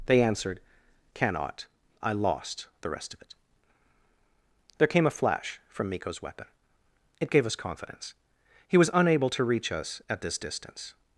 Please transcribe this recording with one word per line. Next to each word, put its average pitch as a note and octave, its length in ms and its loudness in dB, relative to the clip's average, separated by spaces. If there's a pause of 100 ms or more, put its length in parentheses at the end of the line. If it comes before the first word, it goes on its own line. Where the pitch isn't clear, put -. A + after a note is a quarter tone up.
They B2+ 160 6
answered, G#2 380 0 (540)
Cannot F2 540 -2 (340)
I A2 120 -2
lost G2 540 -2 (140)
the - 80 -6
rest - 240 -10
of - 100 -20
it. - 140 -20 (1400)
There D3+ 100 6
came E3 200 4
a C3+ 40 4
flash - 560 -2
from - 220 -6
Miko's F2+ 320 -6
weapon. - 260 -14 (720)
It - 120 -4
gave C#3 140 6
us A2 120 -4
confidence: - 560 -10 (520)
he - 120 4
was E3+ 160 8
unable D#3+ 380 4
to - 120 -2
reach A#2 300 0
us - 360 -8
at G#2+ 120 -4
this E2+ 160 -6
distance. - 560 -12 (240)